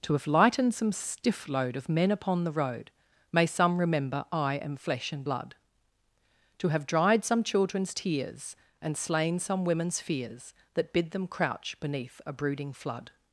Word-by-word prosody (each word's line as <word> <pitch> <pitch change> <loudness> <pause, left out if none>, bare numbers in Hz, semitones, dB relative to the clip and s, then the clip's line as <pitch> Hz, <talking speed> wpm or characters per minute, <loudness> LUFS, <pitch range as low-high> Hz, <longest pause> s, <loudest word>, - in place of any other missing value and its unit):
To 155 - 0
have 145 -3 0
lightened 225 - +6
some 225 -1 0
stiff 210 +3 -2
load 130 -3 -1
Of 135 +1 -8
men 170 +4 +4
upon 185 -3 0
the 165 - -1
road, 140 -6 -3 0.4
May 170 0 +6
some 175 +1 +3
remember 145 -5 0
I 145 -5 0
am 145 0 -6
flesh 130 +1 -4
and 145 -2 -8
blood! 135 -4 -5 1.0
To 180 - +1
have 155 -3 0
dried 200 +9 +5
some 230 0 +3
children's 195 -3 +1
tears, 145 -5 -4 0.3
And 155 -2 -3
slain 165 +1 +1
some 185 +1 -1
women's 170 0 +1
fears 125 -6 -6 0.2
That - - -1
bid 170 -2 +1
them 190 -2 -4
crouch 170 -2 -3
beneath 140 -4 -6
a 150 - -6
brooding 140 +1 -4
flood. 130 - -9
160 Hz, 170 wpm, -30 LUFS, 140-185 Hz, 1.0 s, lightened